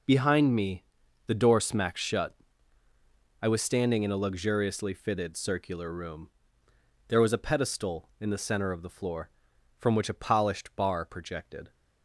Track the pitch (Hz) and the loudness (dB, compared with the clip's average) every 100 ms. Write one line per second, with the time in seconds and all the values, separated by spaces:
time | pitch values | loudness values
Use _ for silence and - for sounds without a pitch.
0 | - 135 143 147 147 117 98 90 _ _ | 4 4 6 4 4 2 0 -6 _ _
1 | _ _ - 110 120 110 - 107 92 - | _ _ -4 4 6 6 4 0 -2 -4
2 | - 101 82 - _ _ _ _ _ _ | -4 -2 -4 -8 _ _ _ _ _ _
3 | _ _ _ _ 113 110 - 123 123 113 | _ _ _ _ 0 0 0 2 2 2
4 | 104 98 98 95 104 104 101 - 104 95 | 2 0 -2 -2 -2 0 -2 -2 -6 -6
5 | - 95 85 82 - 90 - 87 85 85 | -4 -4 -6 -6 -4 -4 -6 -10 -8 -8
6 | 85 80 78 _ _ _ _ _ _ _ | -8 -10 -16 _ _ _ _ _ _ _
7 | - 113 113 110 - 151 131 - 98 82 | 0 4 4 2 0 0 0 -2 -6 -6
8 | - _ 107 98 - 104 98 90 87 - | -12 _ -6 -4 -2 -2 -2 -4 -10 -8
9 | 92 82 80 _ _ _ _ _ 123 110 | -6 -6 -10 _ _ _ _ _ 2 2
10 | 104 104 - 110 104 98 - - 98 87 | 0 -6 2 2 2 -2 -8 -4 -2 -2
11 | 82 92 80 85 - 73 - _ _ _ | -6 -12 -10 -10 -10 -16 -16 _ _ _